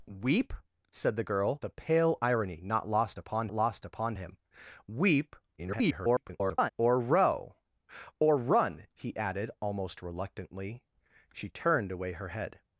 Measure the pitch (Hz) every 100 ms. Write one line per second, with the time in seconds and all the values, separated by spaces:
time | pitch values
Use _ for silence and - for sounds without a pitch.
0 | - 98 120 185 - - _ _ _ -
1 | 131 110 107 101 101 143 98 - - 160
2 | 165 - 123 120 98 82 92 113 104 107
3 | 113 - - 110 113 107 113 - - -
4 | 113 95 90 - _ - - - - 113
5 | 196 143 156 - _ - 90 104 208 87
6 | 101 123 - 87 98 - 196 - 117 127
7 | 120 170 165 78 - _ _ _ _ -
8 | - _ 156 143 120 220 131 78 98 _
9 | 120 - 104 95 113 - 104 101 95 -
10 | 87 87 98 - 90 95 98 123 _ _
11 | _ _ _ - 104 - 170 151 98 90
12 | 92 82 95 104 98 - _